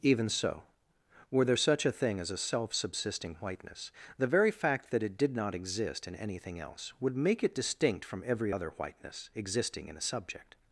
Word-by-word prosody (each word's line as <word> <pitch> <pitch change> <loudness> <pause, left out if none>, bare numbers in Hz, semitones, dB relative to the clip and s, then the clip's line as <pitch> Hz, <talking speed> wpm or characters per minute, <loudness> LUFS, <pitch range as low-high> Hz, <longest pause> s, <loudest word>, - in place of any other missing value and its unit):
Even 125 -6 +5
so, - - 0 0.7
were 130 0 +5
there 125 -1 +5
such 150 +4 +5
a 145 - +5
thing 115 -7 0
as 85 +1 -4
a 95 - -5
self 115 +3 -1
subsisting 85 -2 -2
whiteness, 90 +3 -9 0.3
the 130 - +3
very 205 +10 +7
fact 135 -9 0
that 115 -2 +2
it 100 -3 -4
did 145 0 +3
not 105 -3 -1
exist 95 +5 -3
in 90 - -9
anything 95 -4 -8
else, - - -9
would 130 0 0
make 190 - +3
it - - +3
distinct - - +1
from 95 - -9
every 115 -4 0
other 100 0 -2
whiteness - - -9
existing 100 -4 -2
in - - -13
a - - -16
subject. - - -4
110 Hz, 195 wpm, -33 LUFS, 95-130 Hz, 0.7 s, very